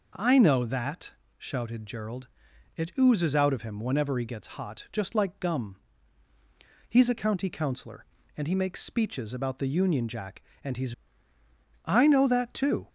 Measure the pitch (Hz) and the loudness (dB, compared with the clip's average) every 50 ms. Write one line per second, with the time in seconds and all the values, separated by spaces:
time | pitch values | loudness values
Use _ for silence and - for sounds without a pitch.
0 | _ _ _ - 196 240 269 277 226 160 135 127 123 110 127 127 117 135 165 _ | _ _ _ -2 2 4 6 8 8 6 6 2 0 -2 -4 -4 -4 -6 -8 _
1 | - - _ _ _ _ _ _ - - - 127 120 107 117 113 107 104 - 113 | -14 -18 _ _ _ _ _ _ -12 -6 -6 -6 -6 -6 -8 -10 -10 -10 -10 -8
2 | 110 110 117 131 131 _ _ _ _ _ _ - _ _ _ - 165 165 _ - | -8 -8 -10 -10 -12 _ _ _ _ _ _ -20 _ _ _ -6 -6 -4 _ 4
3 | 262 254 240 180 170 151 127 147 143 147 139 113 - 113 104 104 110 123 135 147 | 6 6 6 4 2 2 2 2 2 2 2 -2 -4 -8 -8 -6 -4 0 0 0
4 | 147 135 135 123 120 110 120 107 - - - - 123 104 110 - - _ - 214 | 0 0 -2 -4 -4 -4 -8 -10 -10 -14 -12 -10 -10 -10 -10 -14 -16 _ -4 -4
5 | 196 - - 220 202 185 - _ - 175 170 139 110 101 98 _ _ _ _ _ | -4 -2 0 -2 -2 -2 -4 _ -4 -2 -2 -2 -4 -6 -12 _ _ _ _ _
6 | _ _ _ _ _ _ _ _ _ _ _ _ - _ _ _ _ _ - 240 | _ _ _ _ _ _ _ _ _ _ _ _ -20 _ _ _ _ _ 4 4
7 | 247 240 240 - - 214 208 - - 185 - - 156 139 131 - - 117 107 - | 4 4 0 -2 0 -2 0 0 -2 -6 -4 -2 -2 -2 -2 -4 -8 -14 -14 -16
8 | - _ _ _ _ _ _ - 147 147 185 190 185 190 - - - - _ 240 | -18 _ _ _ _ _ _ -6 -4 -2 0 0 -2 -2 -2 -6 -6 -2 _ -2
9 | 220 - - - 113 104 117 123 135 135 131 _ 139 135 139 175 190 190 165 127 | -2 -2 -2 -6 -6 -6 -6 -4 -4 -4 -2 _ -4 -2 0 2 2 2 2 2
10 | 117 110 120 113 98 95 - - _ _ _ _ - 139 127 117 131 120 120 _ | 0 -2 -4 -6 -8 -10 -12 -16 _ _ _ _ -8 -6 -4 -4 -4 -6 -8 _
11 | _ _ _ _ _ _ _ _ _ _ _ _ _ _ _ _ _ - 180 226 | _ _ _ _ _ _ _ _ _ _ _ _ _ _ _ _ _ 2 4 6
12 | 277 311 294 269 277 254 247 247 247 - _ - 269 294 226 95 95 _ | 6 6 6 6 4 4 2 0 0 -4 _ -2 0 0 0 -2 -4 _